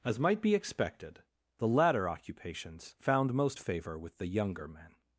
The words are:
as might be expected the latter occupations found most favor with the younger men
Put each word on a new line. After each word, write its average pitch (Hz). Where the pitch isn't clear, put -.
as 113
might 185
be 208
expected -
the 113
latter 123
occupations -
found 135
most 139
favor 82
with 82
the 92
younger 95
men 78